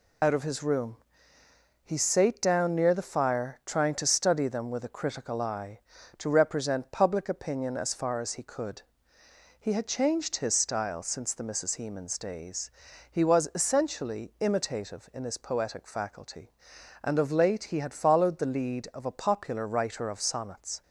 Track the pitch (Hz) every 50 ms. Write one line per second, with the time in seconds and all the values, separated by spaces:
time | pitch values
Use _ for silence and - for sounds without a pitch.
0 | _ _ _ _ 156 151 147 139 135 156 139 - 147 147 143 131 120 113 113 _
1 | _ _ _ _ _ _ _ - - - _ _ _ _ _ _ _ - 160 147
2 | - - - 185 190 233 233 - - 190 175 175 175 175 170 165 165 170 180 190
3 | - - - 160 139 131 123 123 123 131 131 _ _ - - 160 151 151 147 -
4 | - - - - - 190 170 151 143 127 123 120 117 120 123 120 120 117 - -
5 | - 143 - 135 - - 120 117 120 113 107 101 101 101 107 - _ _ - -
6 | - - - - - 151 147 156 156 - - 151 131 143 135 131 131 _ - -
7 | 196 180 190 196 - - 175 - - 165 143 135 131 127 127 - - - - -
8 | 139 123 123 117 120 117 - - 120 - - - 117 104 98 - - _ _ _
9 | _ _ _ _ - - - - - - _ _ _ 220 202 214 226 - - -
10 | 262 294 320 330 302 - - - 139 117 - - - - 123 110 107 101 87 82
11 | - - - 131 123 - - - 117 110 104 - - 185 - - 117 110 101 95
12 | 90 87 - - - 98 90 80 82 90 92 - - - _ - - - - -
13 | - _ _ 170 165 160 170 170 151 - _ 175 - - - 277 320 294 - -
14 | 147 117 110 107 113 - _ _ 208 208 202 190 - - 139 107 101 - - 87
15 | - - - 127 131 120 - - - - 131 117 113 107 - 90 _ - - 110
16 | 104 101 - - 101 - - 85 - - _ _ - - - - - - - -
17 | - - 151 151 151 135 151 156 170 185 214 208 - - 170 156 143 160 - -
18 | - 156 156 165 180 180 165 - 151 135 131 135 127 123 123 123 120 - - 135
19 | 127 131 - - - 202 202 202 - - 123 110 113 104 110 120 117 110 - -
20 | 120 107 101 - - - - 120 113 101 90 - _ - - - _ _